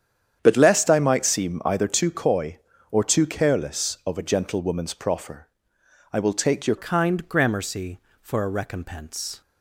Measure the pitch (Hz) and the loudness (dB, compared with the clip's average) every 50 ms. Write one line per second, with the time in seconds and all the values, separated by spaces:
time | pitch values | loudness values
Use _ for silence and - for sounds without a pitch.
0 | _ _ _ _ _ _ _ _ _ 113 - 123 143 170 202 - - - 156 151 | _ _ _ _ _ _ _ _ _ 4 6 8 6 6 6 4 4 4 4 4
1 | 147 135 131 127 - - - 107 95 87 87 - - - 98 95 101 101 - - | 4 2 2 2 0 -2 -2 -2 -2 -4 -4 -4 -2 -2 0 0 0 0 0 0
2 | 180 170 165 - - 151 107 90 78 78 85 _ _ _ _ _ _ _ - 107 | 0 -2 -2 0 0 0 0 0 -2 -6 -10 _ _ _ _ _ _ _ 0 0
3 | 104 - - 165 156 151 - - 160 147 135 95 73 73 - - - - - _ | 2 2 2 2 2 0 0 0 2 2 2 0 -2 -6 -6 -6 -6 -6 -6 _
4 | _ 98 87 95 85 - 104 95 92 - - 95 87 90 87 87 85 80 - _ | _ -6 -6 -6 -2 0 0 0 0 -2 -4 -2 -2 -2 -4 -4 -6 -8 -10 _
5 | - 101 90 - - - 76 71 - _ _ _ _ _ _ _ _ _ _ _ | -2 -2 -2 -2 -6 -16 -18 -18 -20 _ _ _ _ _ _ _ _ _ _ _
6 | _ _ - 107 101 104 98 - - 143 143 139 - - - - - - 175 170 | _ _ -4 0 0 0 0 2 0 0 0 0 0 -2 -2 -2 -2 -2 0 0
7 | 170 170 180 175 165 _ - 165 135 120 107 98 92 - - 101 92 90 90 - | 2 0 0 -2 -4 _ 0 2 2 2 0 -2 -6 -6 -8 -8 -8 -8 -10 -14
8 | _ _ _ _ _ - - 110 101 98 95 104 95 - - 90 85 - 87 80 | _ _ _ _ _ -4 -4 -2 -2 -2 -2 -4 -6 -6 -8 -10 -10 -10 -12 -14
9 | 78 82 - - - - - - _ _ _ _ | -14 -12 -12 -10 -10 -10 -12 -14 _ _ _ _